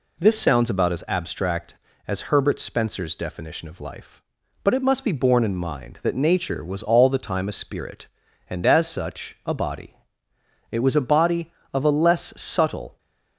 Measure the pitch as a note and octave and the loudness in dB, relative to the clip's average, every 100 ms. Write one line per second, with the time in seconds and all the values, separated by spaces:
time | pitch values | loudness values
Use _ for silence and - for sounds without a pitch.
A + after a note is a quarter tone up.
0 | _ _ F3 A3+ - A#2+ A#2 F#2+ F2+ F2 | _ _ 2 4 4 4 2 2 2 0
1 | - F#2+ F2 - F#2 E2+ - - _ _ | -2 -4 -4 -4 -2 -2 -6 -20 _ _
2 | - G2+ - D3 C3+ C3+ - A#2+ A2 - | -6 -6 2 2 2 -2 -4 -2 -2 -2
3 | E2 - E2 - D#2+ - D#2 E2+ C#2+ - | -6 -6 -6 -6 -10 -10 -12 -10 -12 -12
4 | - - _ _ _ _ - B3+ C4 C4+ | -18 -20 _ _ _ _ 0 2 0 0
5 | A3 C#3 B2+ B2 A2 F#2 E2+ C#2+ A#1 - | 0 0 4 4 2 -2 -4 -6 -12 -4
6 | A2+ - D3+ F3+ - F2+ D#2+ G2 - A#2 | -2 0 0 0 -2 -6 -6 -8 2 4
7 | C3 C3 - F#2 G2 - - F#2+ G#1+ - | 6 2 -2 -2 -2 -6 -8 -8 -8 -12
8 | - _ _ _ _ F#2 G#2 D3+ E3 - | -20 _ _ _ _ 0 4 4 2 -4
9 | E2+ - - - - C3 D#2 C#2 G1+ _ | -6 -8 -16 -10 -8 -4 -4 -4 -12 _
10 | _ _ _ _ _ _ _ A#2 C3 C#3+ | _ _ _ _ _ _ _ 0 2 2
11 | B2 D3+ E3+ E3+ E3 _ _ C3+ D3 D3 | 2 2 2 0 -4 _ _ 0 0 4
12 | E3+ E3+ - - - - D#3 D#2+ A#1+ _ | 2 2 -2 -8 -4 0 0 -2 -10 _
13 | _ _ _ | _ _ _